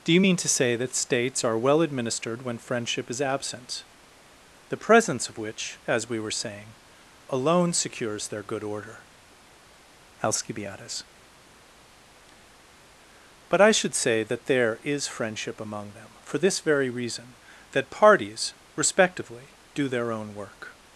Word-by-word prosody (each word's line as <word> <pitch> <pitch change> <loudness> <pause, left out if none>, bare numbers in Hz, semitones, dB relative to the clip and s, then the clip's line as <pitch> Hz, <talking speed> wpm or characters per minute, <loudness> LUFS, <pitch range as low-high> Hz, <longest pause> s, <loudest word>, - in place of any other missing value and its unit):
do 165 - +3
you 180 - +8
mean 190 -2 +5
to 155 - -2
say 120 -4 +4
that 125 +1 -5
states 125 +2 +1
are 115 -3 0
well 140 +6 +4
administered 120 -5 -3
when 120 -2 -6
friendship 125 +1 -4
is 125 - -5
absent, 135 -1 -4 0.9
the - - -5
presence 225 - +5
of - - -18
which, 110 0 -8
as 115 0 0
we 115 -2 -4
were 110 0 -7
saying, 105 +2 -6 0.6
alone 165 +6 +2
secures 110 -10 -2
their 105 -1 -8
good 105 +1 -8
order? 105 +2 -10 1.2
ALCIBIADES: - - -4 2.4
But 175 +3 +5
I 215 - +10
should 210 -2 +2
say 110 -1 +2
that 120 +3 -6
there 115 -3 +2
is 145 -1 -2
friendship 110 -2 -6
among 105 -1 -11
them, 110 0 -20
for 145 - -5
this 190 +4 +2
very 140 -6 +2
reason, 120 0 -8 0.3
that 135 - -1
parties 190 - +5 0.2
respectively 145 -9 +1 0.2
do 140 -2 -2
their 120 -3 -3
own 105 -2 -8
work. 100 -1 -15
120 Hz, 140 wpm, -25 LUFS, 110-145 Hz, 2.4 s, I